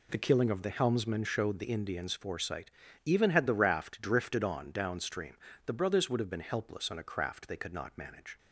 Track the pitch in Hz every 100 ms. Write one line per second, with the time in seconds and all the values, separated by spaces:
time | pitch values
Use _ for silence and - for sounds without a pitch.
0 | _ 110 - 131 120 95 98 - 123 120
1 | 110 107 107 - 104 95 104 110 101 87
2 | 90 - 101 85 - 80 - _ - -
3 | - 190 214 165 127 107 101 80 - -
4 | 101 120 - 120 101 76 71 101 95 90
5 | - - 73 - - - - 117 190 190
6 | - 120 98 87 - 117 - 80 - 82
7 | - - 73 - - 85 90 87 65 -
8 | 73 - - - _